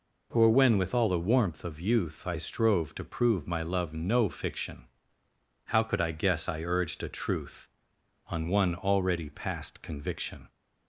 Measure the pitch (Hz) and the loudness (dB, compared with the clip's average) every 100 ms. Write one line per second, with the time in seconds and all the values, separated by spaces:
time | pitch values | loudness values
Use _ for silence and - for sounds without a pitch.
0 | _ _ _ 117 113 117 131 104 92 123 | _ _ _ 4 6 6 6 4 2 2
1 | 110 90 87 127 98 78 87 76 92 117 | 2 2 2 2 2 -2 -10 -4 0 0
2 | 82 - 92 85 - - 113 95 80 - | 0 -6 -6 -4 -6 0 2 2 0 -6
3 | 82 - 120 98 76 82 82 92 85 80 | -10 0 2 2 0 -2 0 -2 -2 -2
4 | 87 120 104 - 90 - - 76 - _ | 0 2 2 0 -6 -4 -10 -10 -18 _
5 | _ _ _ _ _ _ - 113 110 90 | _ _ _ _ _ _ -2 0 2 0
6 | 82 80 98 85 - 80 85 90 87 - | 0 0 0 0 -2 -4 0 0 0 -4
7 | 82 - - 87 73 - - _ _ _ | -8 -6 -2 -2 -4 -16 -20 _ _ _
8 | _ _ - 85 80 101 92 82 98 98 | _ _ -6 -4 0 2 2 0 0 2
9 | 92 87 76 - 98 85 76 - - 73 | 2 -2 -4 -6 -6 -6 -8 -12 -8 -6
10 | 78 85 - 76 - _ _ _ | -4 -6 -8 -10 -16 _ _ _